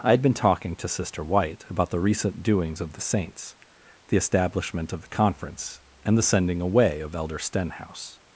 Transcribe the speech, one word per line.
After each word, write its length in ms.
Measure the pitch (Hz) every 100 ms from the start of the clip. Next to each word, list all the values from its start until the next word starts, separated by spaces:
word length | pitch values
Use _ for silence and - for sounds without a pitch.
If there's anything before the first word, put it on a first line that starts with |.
I 60 | 120
had 120 | 123
been 100 | 135
talking 420 | 117 104 90 90 85
to 100 | 90
Sister 360 | - - -
White 400 | 78 98 80 - -
about 220 | - 87
the 80 | 87
recent 420 | 98 104 101 -
doings 400 | 87 101 80 80
of 120 | 80
the 80 | -
Saints, 540 | - - 82 - - - - _ - - -
the 100 | 101
establishment 760 | - 95 90 95 - 87 80
of 120 | 85
the 40 | -
conference 720 | - 107 - 71 - - - _ _
and 140 | - 113
the 60 |
sending 360 | - 101 90 87
away 420 | 90 107 107 76
of 120 | 76
Elder 240 | 85 80 78
Stenhouse. 800 | - 98 92 - - - - - _